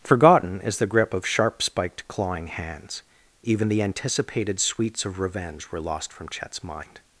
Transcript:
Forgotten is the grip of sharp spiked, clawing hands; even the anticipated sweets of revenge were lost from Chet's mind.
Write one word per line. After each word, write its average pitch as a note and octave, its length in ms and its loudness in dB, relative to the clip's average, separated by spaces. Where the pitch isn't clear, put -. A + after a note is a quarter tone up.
Forgotten B2 580 6
is A2 180 -4
the A2+ 80 2
grip A2 260 2
of F#2+ 140 -2
sharp - 340 0
spiked, - 460 -4
clawing F2+ 400 -4
hands; E2 560 -10
even A2 260 0
the G#2+ 140 2
anticipated G2+ 760 -4
sweets - 460 -2
of F#2+ 140 -6
revenge F2+ 520 -6
were E2+ 80 -6
lost D#2+ 320 -6
from - 160 -14
Chet's - 360 -10
mind. D#2 380 -14